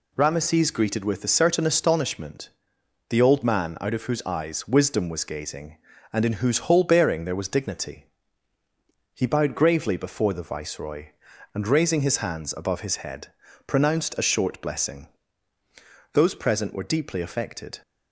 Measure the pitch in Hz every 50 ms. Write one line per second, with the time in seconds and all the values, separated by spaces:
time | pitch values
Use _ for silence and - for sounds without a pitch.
0 | _ _ _ - 139 151 165 170 160 - 165 165 160 - - - 110 104 - 110
1 | 95 104 98 - - 104 - - 165 170 165 - 160 160 - - - 170 165 165
2 | 139 - - - 82 73 76 - - - _ _ _ _ _ _ _ _ _ _
3 | _ _ 117 113 123 131 143 139 - 117 110 98 87 82 82 - - 104 113 110
4 | - - 123 110 - - 90 82 78 80 80 - - - 117 143 143 139 - 110
5 | 90 85 82 78 - - 78 76 76 - - 69 76 76 78 _ _ - - -
6 | _ - - 113 110 117 107 90 127 123 117 - - - 170 180 175 - 170 175
7 | 165 117 87 80 82 87 90 95 98 - - 139 - - 90 - - - 71 73
8 | _ _ _ _ _ _ _ _ _ _ _ _ _ _ _ _ _ _ _ _
9 | _ _ _ - 131 117 139 147 151 143 120 - 151 165 170 160 - 113 95 85
10 | - - - - 113 101 92 87 85 - 73 76 76 - - - 78 76 76 76
11 | 78 - _ _ _ - - - - _ _ 104 101 104 131 156 170 160 165 151
12 | 135 139 - - 113 92 82 80 78 76 - - 82 95 90 - - 98 - -
13 | - 76 67 - - - _ _ _ - - _ _ - - 131 143 151 160 165
14 | 160 - - - - - - 113 98 92 - - - 80 76 - - - 69 69
15 | 71 - _ _ _ _ _ _ _ _ _ _ _ _ _ - _ - - -
16 | _ _ _ 143 160 196 - - - 131 107 104 107 98 - 98 92 - 156 160
17 | 147 - - 92 85 - - 120 110 - - - - - - - _ _ _ _
18 | _ _